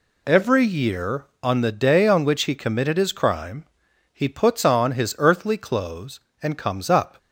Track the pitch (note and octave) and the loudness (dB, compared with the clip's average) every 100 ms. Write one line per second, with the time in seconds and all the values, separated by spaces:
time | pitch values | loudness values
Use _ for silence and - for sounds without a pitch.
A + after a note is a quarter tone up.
0 | _ _ - F3 G#3 C4 A#3+ E3 A#2+ F#2 | _ _ 0 0 2 2 2 0 -2 -2
1 | F2+ C3+ _ _ B2+ B2+ A#2 G#2+ C3 E3 | -4 -6 _ _ -2 0 -2 0 4 4
2 | G#3+ F#3 C#3+ D3 - C3+ - A2 C3+ D#3+ | 4 2 2 -2 -4 -4 -4 -2 -2 -2
3 | G3 - A#2+ E2 E2 E2 - _ _ _ | -2 0 0 0 -6 -14 -18 _ _ _
4 | _ _ C#3 - A3+ A#3 D#3+ A#2+ B2 B2+ | _ _ -6 0 0 2 2 4 2 0
5 | A2 - D3 F3+ G#3 G#3+ - A2+ F2 E2 | -4 2 2 2 -2 -6 -4 -4 -4 -10
6 | A#2 - _ _ D3+ D3 G#2+ F#2+ F#2 F3 | -14 -18 _ _ -8 -6 -6 -6 0 0
7 | - _ _ | 0 _ _